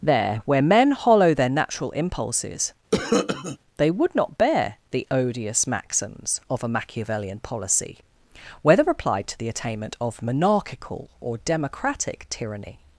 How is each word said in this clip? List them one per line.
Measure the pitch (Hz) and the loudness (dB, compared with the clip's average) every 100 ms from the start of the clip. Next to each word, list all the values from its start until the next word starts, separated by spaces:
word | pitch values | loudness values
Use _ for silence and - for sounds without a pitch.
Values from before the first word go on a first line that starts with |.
There, | 147 131 101 110 | 4 2 2 -2
where | - 139 | 0 2
men | 147 214 277 | 6 6 6
hollow | 269 247 220 175 | 4 6 6 6
their | 151 127 | 4 2
natural | 143 - - 131 | 2 -2 -4 -6
impulses, | - 175 - 113 - 98 - - _ _ - - 220 - - 175 139 _ - | -4 -4 -4 -4 -4 -4 -6 -6 _ _ -2 2 0 0 -6 -8 -12 _ 0
they | 151 | 2
would | 185 349 - | 2 0 0
not | - - | -2 2
bear | 240 254 107 - _ | 2 2 -2 -8 _
the | 131 - | -6 -2
odious | 135 127 120 104 117 - | 0 0 -4 -4 -2 -2
maxims | 113 - - 104 - - - _ | -4 -4 -6 -6 -10 -6 -6 _
of | 127 | -4
a | 120 | -2
Machiavellian | 117 - - 110 107 98 101 | -4 -4 -8 -4 -4 -4 -10
policy, | - 117 95 - 82 - _ _ _ - - - | -8 -8 -2 -2 -2 -14 _ _ _ -20 -20 0
whether | 151 196 320 | 6 6 6
applied | 311 - 98 101 | 0 0 -2 -4
to | - | -8
the | 113 | -6
attainment | - 120 110 110 - | -6 -6 -6 -8 -6
of | 120 - | -6 -4
monarchical | 117 131 185 208 - - - 87 - _ | -2 2 4 2 0 -14 -12 -12 -12 _
or | 123 117 | -8 -6
democratic | - 160 143 - 269 285 - - - | -2 -2 -2 -4 -4 -4 -8 -8 -12
tyranny. | - 113 104 - - - | -8 -8 -8 -12 -18 -20